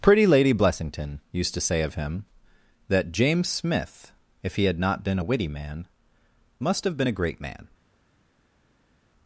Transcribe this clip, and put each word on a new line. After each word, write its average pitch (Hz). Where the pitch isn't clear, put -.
Pretty 208
Lady 139
Blessington 80
used 90
to 90
say 82
of 76
him, 80
that 92
"James 151
Smith, -
if 95
he 104
had 90
not 95
been 95
a 90
witty 98
man, 73
must 165
have 175
been 131
a 104
great 85
man." -